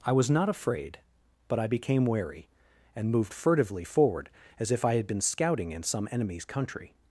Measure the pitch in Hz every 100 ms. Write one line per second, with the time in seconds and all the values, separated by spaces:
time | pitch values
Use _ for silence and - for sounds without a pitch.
0 | - 131 127 151 202 - - 80 69 -
1 | _ _ _ _ _ 113 110 120 - 135
2 | 123 110 - 73 - _ _ _ _ -
3 | 110 113 107 - 165 165 104 95 87 -
4 | 143 80 - - - - 110 123 120 117
5 | 104 101 - - 160 147 85 80 - 110
6 | 104 120 107 85 - 139 131 - 90 _
7 | _